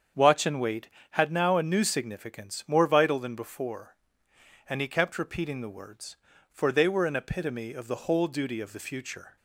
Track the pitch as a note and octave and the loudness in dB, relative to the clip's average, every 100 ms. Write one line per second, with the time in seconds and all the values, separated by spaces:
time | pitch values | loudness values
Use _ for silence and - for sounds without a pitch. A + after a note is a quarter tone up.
0 | _ C3+ C#3 D3+ D#3+ C#3+ A#2 A2+ - - | _ 6 6 6 0 0 -2 -4 -10 -20
1 | _ - D#3 E3+ F3+ F#3 D#3+ F#3+ G#3+ D3 | _ 0 0 2 2 2 2 0 0 -2
2 | A#2 G2+ A2+ - G2 - - D3+ E3 D3+ | -4 -10 -12 -14 -12 -14 2 4 6 6
3 | D#3 C#3 B2 A#2 A2+ - B2+ G#2 G#2 _ | 6 2 -4 -8 -12 -8 -8 -8 -14 _
4 | _ _ _ _ - _ - C3+ C#3 - | _ _ _ _ -20 _ -8 -6 -2 0
5 | F3+ - E3 - D#3 C3+ A2+ F#2+ G2+ G#2+ | 0 -2 -6 -6 -6 -6 -10 -12 -16 -16
6 | - - _ _ _ - C#3+ C3 E3+ G3 | -18 -18 _ _ _ 0 2 4 4 2
7 | E3+ C#3 - - D#3 A#2+ A2+ B2+ A#2 A#2+ | 0 -2 -4 -6 -4 -6 -8 -10 -6 -6
8 | - E3 E3+ C#3+ C#3 A2+ G2+ G#2+ - C3 | 0 0 2 -2 -4 -6 -8 -10 -10 -10
9 | - - - _ | -10 -14 -16 _